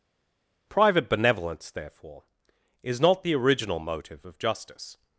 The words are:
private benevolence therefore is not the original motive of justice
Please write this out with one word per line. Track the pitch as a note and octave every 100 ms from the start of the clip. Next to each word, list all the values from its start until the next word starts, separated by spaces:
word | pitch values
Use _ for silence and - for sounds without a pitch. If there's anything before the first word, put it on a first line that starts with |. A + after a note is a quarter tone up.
| _ _ _ _ _ _ _
private | - G#3 F3 A#2
benevolence | G#2+ A#2 G#2 E2+ D#2+ -
therefore | - D2+ _ D#2 C#2 _ _ _ _ _ _
is | B2 A#2+
not | E3 F#3
the | F3
original | D3 B2+ C3 G#2+ E2
motive | D#2+ D#2+ - -
of | F2+ -
justice | A2+ G#2+ - - - - _